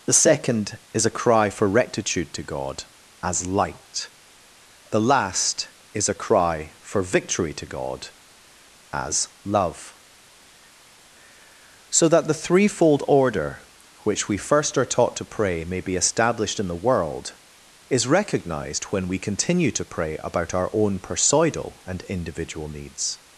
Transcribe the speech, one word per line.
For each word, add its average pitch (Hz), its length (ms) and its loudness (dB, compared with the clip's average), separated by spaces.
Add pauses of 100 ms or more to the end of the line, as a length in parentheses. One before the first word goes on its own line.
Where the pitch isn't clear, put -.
The 131 60 2
second 127 640 2 (160)
is 113 100 2
a 110 100 0
cry 110 360 4
for 104 180 0
rectitude 98 640 0
to - 100 -10
God 67 420 -8 (360)
as" 90 240 -2 (140)
Light." - 500 -4 (840)
The 110 80 2
last 110 720 0 (240)
is 104 160 -2
a 101 60 0
cry 85 640 2
for - 220 -2
victory 90 500 -2
to 78 140 -12
God 65 420 -8 (840)
as" 69 360 -4 (160)
Love." 98 520 -2 (2000)
So - 180 4
that 156 180 6
the 151 120 0
threefold 175 680 4
order, 107 600 2 (380)
which 101 220 0
we 101 120 -2
first - 400 2
are - 180 0
taught 120 200 2
to - 140 -10
pray 87 340 -2
may 90 160 -4
be 92 140 -4
established 110 640 0
in 101 80 -2
the 85 160 -6
world, 82 520 0 (560)
is 123 240 2
recognized 80 720 -4
when 95 220 -2
we 92 120 -2
continue 139 540 0
to - 120 -6
pray 78 380 -6
about 87 320 -4
our 92 180 0
own 104 260 2
persoidal - 880 0
and 92 200 -8
individual 82 640 -6
needs. - 500 -8 (180)